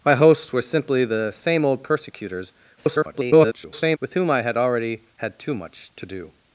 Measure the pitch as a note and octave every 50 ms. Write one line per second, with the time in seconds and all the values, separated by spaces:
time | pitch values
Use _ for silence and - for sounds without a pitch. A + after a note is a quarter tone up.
0 | _ D3+ C#3 B2+ D3+ D#3+ D#3 D3 - - - B2+ A#2 - - D#3 C#3+ - C3+ B2+
1 | B2+ A2 A2+ A2 A2 G#2+ G2+ - - E3+ E3 D#3+ D3+ C#3 C3+ B2+ C3+ - D#3 D3
2 | - - - - G#2+ F#2+ F2+ F2+ F#2 - _ _ _ _ _ - - D3 - D3+
3 | D#3 D3+ - - B2+ B2 D3 D#3+ D#3 A#2 A2+ - - D#2+ - - D#3+ D#3+ D#3+ -
4 | - - - F#3 F#3 E3 C#3+ B2+ A2+ A#2+ A#2 A#2 B2 B2+ B2 A#2 A#2 A2+ A2+ A2
5 | _ _ _ - A2+ G#2+ - - - D#3+ C#3+ G#2 E2 D#2+ - - - - _ -
6 | - F2+ F#2+ F#2 E2 E2 _ _ _ _